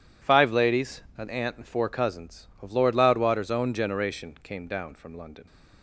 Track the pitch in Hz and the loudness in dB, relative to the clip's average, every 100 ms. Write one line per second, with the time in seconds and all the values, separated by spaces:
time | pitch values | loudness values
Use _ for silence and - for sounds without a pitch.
0 | _ _ - 139 135 113 117 120 135 - | _ _ 4 6 6 4 4 2 -2 -12
1 | - - 107 123 120 - - 120 113 - | -18 -14 -10 -6 -6 -8 -8 -4 -2 0
2 | 120 87 82 - - - 95 113 127 120 | -2 -2 -14 -18 -20 -18 -6 2 2 6
3 | 127 117 117 110 101 117 123 110 107 98 | 4 6 2 0 0 -2 -2 -2 -2 -2
4 | 101 - 82 76 - 98 87 98 82 71 | -2 -4 -14 -16 -12 -12 -8 -8 -8 -14
5 | 85 82 82 76 - - - - | -16 -14 -16 -18 -20 -20 -20 -20